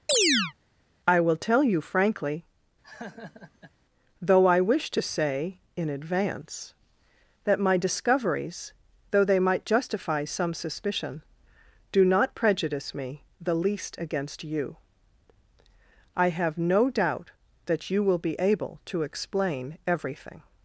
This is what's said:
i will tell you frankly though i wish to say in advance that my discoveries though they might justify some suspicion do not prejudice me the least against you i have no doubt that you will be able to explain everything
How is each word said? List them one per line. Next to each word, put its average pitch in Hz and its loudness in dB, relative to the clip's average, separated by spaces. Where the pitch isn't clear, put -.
i 180 6
will 165 4
tell 233 2
you 196 2
frankly 170 -2
though 185 6
i 180 6
wish 233 0
to - 0
say 151 -4
in 165 -2
advance 160 -4
that 202 2
my 190 4
discoveries 180 -2
though 202 4
they 190 4
might 185 2
justify 165 -2
some 170 -4
suspicion 156 -6
do 190 4
not 185 2
prejudice 160 0
me 139 -8
the 170 -2
least 185 -2
against 151 -6
you 151 -4
i 180 2
have 165 -2
no 185 2
doubt 170 -2
that - -4
you 202 0
will 190 2
be 165 -4
able 190 0
to 170 -4
explain 151 -4
everything 156 -4